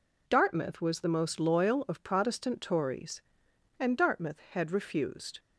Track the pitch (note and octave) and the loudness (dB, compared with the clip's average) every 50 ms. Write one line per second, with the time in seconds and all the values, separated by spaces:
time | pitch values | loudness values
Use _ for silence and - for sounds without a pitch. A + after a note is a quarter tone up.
0 | _ _ _ _ _ _ A#3+ B3 F#4+ G4 - E3 C#3+ - - - E3+ E3 E3 - | _ _ _ _ _ _ 4 4 4 4 2 -2 -2 -2 -4 -2 -2 -2 -2 0
1 | - E3+ E3 D#3+ E3 D#3 - - D#3 E3 E3 E3+ F3+ G#3 A#3+ C#4+ - - E3 - | 0 0 2 2 0 -2 -2 0 2 2 4 4 4 4 2 0 -2 -4 -8 -8
2 | _ - G3 F#3+ G3+ B3 - - - B3+ A#3+ - - - F#3 E3 D3 C3 B2+ - | _ -2 0 0 0 0 -2 -2 -4 -4 -4 -4 -2 -2 0 0 0 0 -4 -6
3 | - D#3 - - _ _ _ _ _ _ _ _ _ _ _ _ C#4 B3 B3+ A#3+ | -8 -12 -14 -14 _ _ _ _ _ _ _ _ _ _ _ _ -2 -2 2 2
4 | F4+ D#4+ - - E3+ D#3 D3+ - - - - F#3 E3 D#3 F3 G3+ - - - D#3+ | 2 2 2 -2 -4 -6 -6 -10 -16 -6 -2 -2 -2 0 -2 -4 -4 -2 -2 -2
5 | B2+ - - - - - - - _ _ _ | -2 -2 -4 -10 -12 -14 -14 -16 _ _ _